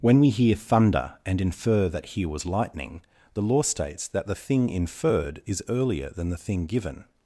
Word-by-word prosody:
When 120 Hz, +3 st, +8 dB
we 145 Hz, -1 st, +7 dB
hear 120 Hz, -4 st, +4 dB
thunder 110 Hz, -1 st, +2 dB
and 95 Hz, -1 st, 0 dB
infer 95 Hz, +2 st, +1 dB
that -, -, -7 dB
here 95 Hz, -4 st, -3 dB
was 75 Hz, -2 st, -6 dB
lightning, -, -, -4 dB, 0.3 s
the 105 Hz, -, -2 dB
law 130 Hz, +7 st, +4 dB
states 85 Hz, -, -2 dB
that -, -, -4 dB
the -, -, -3 dB
thing 130 Hz, -3 st, +1 dB
inferred 85 Hz, -6 st, -1 dB
is 100 Hz, -3 st, -3 dB
earlier 120 Hz, -, -1 dB
than 85 Hz, 0 st, -6 dB
the 90 Hz, -, -4 dB
thing 90 Hz, 0 st, -4 dB
given. 115 Hz, +4 st, -5 dB
100 Hz, 190 wpm, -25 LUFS, 85-120 Hz, 0.3 s, When